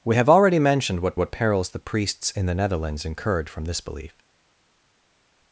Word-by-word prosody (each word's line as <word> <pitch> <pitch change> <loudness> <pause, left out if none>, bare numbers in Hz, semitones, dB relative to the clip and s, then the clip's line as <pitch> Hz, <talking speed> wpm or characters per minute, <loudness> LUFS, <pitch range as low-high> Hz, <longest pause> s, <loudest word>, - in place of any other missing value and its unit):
We 115 -2 +1
have 125 -1 +3
already 195 -2 +7
mentioned 140 - +1
what 90 0 -2
what 90 0 -2
perils 100 -5 -1
the - - -10
priests 105 -2 -3
in 100 -3 -4
the 90 - -2
Netherlands 80 -6 -3
incurred 80 -1 -4
from 80 0 -10
this 85 -3 -4
belief. - - -13
95 Hz, 175 wpm, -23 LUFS, 85-115 Hz, -, already